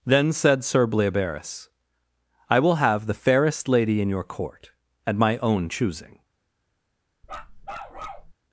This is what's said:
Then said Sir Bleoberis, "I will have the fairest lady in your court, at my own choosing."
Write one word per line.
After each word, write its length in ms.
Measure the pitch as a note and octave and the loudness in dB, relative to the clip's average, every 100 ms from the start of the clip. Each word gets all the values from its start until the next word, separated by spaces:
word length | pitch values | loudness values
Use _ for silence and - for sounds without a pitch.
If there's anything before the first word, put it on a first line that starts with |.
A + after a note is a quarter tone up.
Then 280 | B2+ C#3 D3 | 2 2 2
said 300 | B2+ D3+ C3+ | 2 2 2
Sir 240 | B2+ C3+ A#2 | 2 2 2
Bleoberis, 800 | A2 G2+ F#2+ F#2 D2 - - - _ _ _ _ _ _ _ _ | 2 0 0 -2 -6 -12 -18 -20 _ _ _ _ _ _ _ _
"I 80 | A#2+ | 2
will 180 | D#3+ | 4
have 300 | E3 C3 G#2+ | 2 2 0
the 80 | G#2+ | -4
fairest 560 | - - C3 D3+ - - | -2 2 2 2 -2 0
lady 320 | B2 A2 G#2+ | 0 2 0
in 80 | G2+ | 0
your 140 | F#2+ | -4
court, 480 | F2 - E2 - - _ _ _ | -6 -10 -10 -12 -20 _ _ _
at 120 | - G#2 | -6 0
my 200 | A2 A#2 | 0 2
own 280 | A#2 G#2 E2+ | 0 0 -2
choosing." 520 | - G#2+ D#2+ - - _ _ _ _ _ _ _ _ _ _ - - - - - - - - - - - _ _ | -4 -4 -6 -16 -20 _ _ _ _ _ _ _ _ _ _ -20 -18 -18 -20 -16 -16 -16 -16 -16 -16 -20 _ _